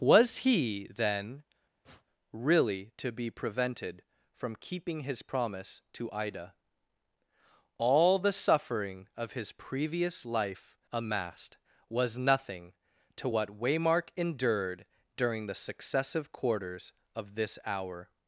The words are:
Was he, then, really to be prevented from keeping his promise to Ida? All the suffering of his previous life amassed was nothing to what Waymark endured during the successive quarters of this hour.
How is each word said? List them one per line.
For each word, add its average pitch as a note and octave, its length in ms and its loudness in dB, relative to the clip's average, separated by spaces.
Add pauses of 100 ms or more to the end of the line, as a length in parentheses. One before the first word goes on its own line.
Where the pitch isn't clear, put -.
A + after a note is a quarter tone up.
Was F#3+ 360 8
he, A#2+ 580 2
then, G#2+ 480 -2 (880)
really A2+ 640 2
to B2 160 -4
be A#2 160 -4
prevented G#2+ 720 -2 (320)
from A2+ 260 -6
keeping E3+ 420 -6
his C3 200 -4
promise G#2+ 640 -4 (100)
to A#2 180 -8
Ida? G2 440 -6 (1200)
All D#3 400 4
the F#3+ 160 2
suffering G2+ 840 0
of A#2 180 -6
his A#2 200 -6
previous D#3 720 -4
life A2 540 -2 (120)
amassed G#2+ 680 -4 (320)
was A#2 260 0
nothing A2+ 560 0 (440)
to C3+ 120 -2
what G#2+ 320 0
Waymark E3 560 2
endured A2+ 720 0 (320)
during A2+ 300 0
the G2 80 -4
successive - 760 -2
quarters F#2+ 640 -2 (240)
of G2+ 180 -10
this G#2+ 300 -2
hour. F#2+ 440 -6 (180)